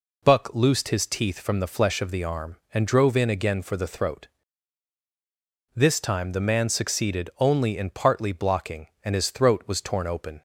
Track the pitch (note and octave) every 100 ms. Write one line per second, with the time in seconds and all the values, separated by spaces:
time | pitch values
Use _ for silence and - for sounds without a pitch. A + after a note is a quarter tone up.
0 | _ _ - C3 - A2+ C3 C3 - A2
1 | - - G#2 F2 - G2+ F#2 - G#2 -
2 | F#2+ F#2 E2+ E2 D#2+ F2 _ A2 G#2+ B2+
3 | C#3 B2 A#2 G2+ G#2+ G2 F2+ F#2 F2+ -
4 | F#2 D2 - _ _ _ _ _ _ _
5 | _ _ _ _ _ _ _ A#2 D3+ -
6 | - F#2 F2+ F#2 G2+ A2+ A#2 - - -
7 | G#2+ F#2 F2 _ C3+ D3 A#2 G2+ F#2+ -
8 | C3+ - G#2+ F#2 F#2+ F#2 - E2 D#2 _
9 | G#2+ G2 - - B2+ G#2+ - F#2+ - G2
10 | E2+ E2+ - D2+